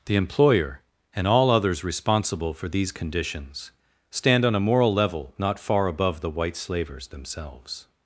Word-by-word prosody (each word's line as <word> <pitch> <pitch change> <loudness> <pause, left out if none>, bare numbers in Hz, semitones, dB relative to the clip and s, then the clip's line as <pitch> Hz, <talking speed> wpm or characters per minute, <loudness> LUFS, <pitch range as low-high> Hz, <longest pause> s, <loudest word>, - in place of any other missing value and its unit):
The 105 - -1
employer 90 - +3 0.3
and 95 - -3
all 125 +4 +5
others 100 -8 +2
responsible 90 -2 -1
for 85 +3 -9
these 95 +1 -2
conditions 80 -5 -7 0.4
stand 125 -2 +3
on 120 -3 +3
a - - +1
moral 115 +2 +3
level 90 -9 -1
not 100 0 -2
far 100 -2 0
above 90 -1 -2
the 85 - -4
white 85 +2 -4
slavers 80 -7 -6
themselves. 70 -1 -12
90 Hz, 155 wpm, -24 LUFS, 80-105 Hz, 0.4 s, all